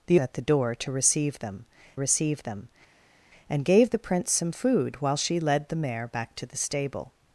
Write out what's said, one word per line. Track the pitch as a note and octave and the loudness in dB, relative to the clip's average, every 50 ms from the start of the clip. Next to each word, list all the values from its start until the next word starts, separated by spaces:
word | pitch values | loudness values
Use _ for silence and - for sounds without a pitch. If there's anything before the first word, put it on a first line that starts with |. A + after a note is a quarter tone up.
| _ | _
The | - F3 E3 | 4 4 4
at | C3 - - | 4 2 -6
the | - | -6
door | B2 - D3+ C#3+ B2 A#2 A#2 | 2 2 2 4 2 0 -2
to | - - C#3+ | -4 -6 -4
receive | C3 C3+ - - - D#3 D3 C#3+ C3 - | -2 2 2 2 2 2 -2 -2 -4 -6
them | - G#2+ G2 G#2+ A#2+ _ _ - - - _ | -10 -10 -10 -12 -16 _ _ -20 -20 -14 _
receive | C3+ C#3 C3 - - D#3+ D3+ D3 C#3+ - | -6 -2 0 0 0 0 -2 -2 -4 -6
them, | A#2+ G#2 G2+ A2 - _ _ - _ _ _ _ _ _ _ _ _ - - _ - | -10 -10 -10 -12 -16 _ _ -20 _ _ _ _ _ _ _ _ _ -20 -20 _ -4
and | D3+ C#3+ C3 | -4 -2 2
gave | F3 F#3 G#3 B3+ A3+ | 6 6 6 6 6
the | - A3 | 2 -6
prince | - - F#3 F3+ F3 - | -2 -2 -2 -2 0 0
some | - - F3 E3+ | -2 0 0 -2
food | D#3+ - - B3+ C4 E3+ B2+ B2 - - | -4 -2 0 2 2 2 0 -2 -4 -2
while | C#3+ C3+ C#3+ | -2 0 0
she | D3 - - E3+ E3+ | 0 -2 -2 -2 0
led | D#3 D3+ C#3+ D3 D3 - | 2 2 2 2 0 -2
the | E3 | -4
mare | E3 D#3 C3 A2+ A2+ A#2 | -2 -2 -2 -4 -6 -8
back | A#2 - A#2 A2+ - _ | -6 -6 -8 -8 -8 _
to | - - | -12 -12
the | A#2+ - | -10 -6
stable. | - - - - C#3+ C#3 C3+ - F#2+ - - _ _ _ _ | -8 -6 -4 -2 -4 -4 -4 -6 -8 -10 -10 _ _ _ _